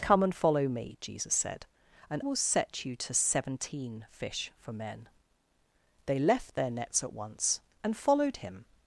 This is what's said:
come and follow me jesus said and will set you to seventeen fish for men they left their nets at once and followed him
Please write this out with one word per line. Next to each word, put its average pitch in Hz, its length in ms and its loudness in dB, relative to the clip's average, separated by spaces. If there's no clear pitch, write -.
come 196 220 6
and 190 100 2
follow 147 340 4
me 117 320 -4
jesus - 360 -4
said - 320 -4
and 151 140 -4
will 277 160 -2
set - 500 0
you 127 120 -4
to - 180 -8
seventeen 127 920 -2
fish - 520 -8
for - 120 -12
men 110 380 -10
they 135 140 0
left 196 340 4
their 135 160 0
nets 117 340 -2
at 131 100 -8
once 107 460 -2
and 214 140 -2
followed 285 400 4
him 185 300 -12